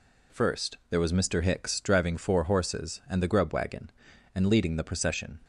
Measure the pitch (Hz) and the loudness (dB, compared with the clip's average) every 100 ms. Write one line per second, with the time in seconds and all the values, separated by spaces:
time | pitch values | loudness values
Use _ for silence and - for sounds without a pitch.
0 | _ _ _ - 110 - - - _ 87 | _ _ _ 0 0 0 -8 -10 _ 0
1 | 85 90 92 90 90 - - - - 95 | 2 2 2 2 2 0 -4 -6 2 2
2 | 85 85 - 92 82 98 87 101 80 - | 2 -4 0 2 4 0 0 -6 -8 -12
3 | - 92 87 104 80 67 - - - _ | -4 -2 2 2 2 -2 -4 -8 -14 _
4 | - - _ 95 95 110 87 80 80 87 | -20 -20 _ 0 4 4 2 -4 -4 -4
5 | 85 - - 76 | -4 -4 -10 -16